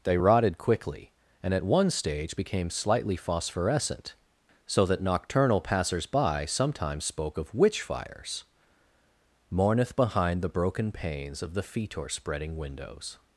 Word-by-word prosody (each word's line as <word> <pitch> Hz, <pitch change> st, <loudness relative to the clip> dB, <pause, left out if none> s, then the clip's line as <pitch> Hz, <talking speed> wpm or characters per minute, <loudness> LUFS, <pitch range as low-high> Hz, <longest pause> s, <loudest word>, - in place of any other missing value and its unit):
They 90 Hz, -1 st, +3 dB
rotted 100 Hz, 0 st, +6 dB
quickly, -, -, -1 dB, 0.3 s
and 95 Hz, -, 0 dB
at 95 Hz, -, +1 dB
one 185 Hz, -, +5 dB
stage 80 Hz, -, -2 dB
became 95 Hz, -3 st, -3 dB
slightly 95 Hz, +3 st, +1 dB
phosphorescent; 85 Hz, 0 st, -2 dB, 0.5 s
so 100 Hz, -, +4 dB
that 95 Hz, 0 st, 0 dB
nocturnal 100 Hz, +5 st, +3 dB
passers -, -, 0 dB
by 75 Hz, -1 st, +1 dB
sometimes 85 Hz, -, -1 dB
spoke 75 Hz, 0 st, -4 dB
of 80 Hz, 0 st, -6 dB
witch 210 Hz, +3 st, +5 dB
fires -, -, -7 dB, 1.1 s
mourneth 110 Hz, +7 st, +2 dB
behind 90 Hz, -8 st, +2 dB
the 95 Hz, -, -1 dB
broken 95 Hz, +5 st, -1 dB
panes 70 Hz, -7 st, -7 dB
of 85 Hz, -1 st, -7 dB
the 100 Hz, -, -1 dB
fetor 110 Hz, +2 st, -7 dB
spreading 75 Hz, +2 st, -5 dB
windows. 70 Hz, -3 st, -10 dB
90 Hz, 135 wpm, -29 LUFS, 80-105 Hz, 1.1 s, rotted